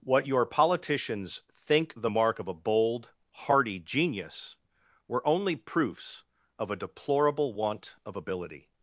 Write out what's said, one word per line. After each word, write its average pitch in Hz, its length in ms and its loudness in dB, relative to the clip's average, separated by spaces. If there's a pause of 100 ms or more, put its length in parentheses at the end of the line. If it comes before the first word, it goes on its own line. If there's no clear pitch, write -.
What 127 220 2
your 131 220 2
politicians 147 920 0 (120)
think 156 420 2
the 113 120 -2
mark 113 320 4
of 92 100 -8
a 92 60 -6
bold, 113 580 0 (200)
hardy 120 480 2
genius 113 760 -4 (500)
were 120 180 -2
only 175 300 0
proofs - 680 -6 (340)
of 104 120 -6
a 104 60 -4
deplorable 143 800 0
want 107 420 -4 (100)
of 98 120 -12
ability. 87 540 -8 (140)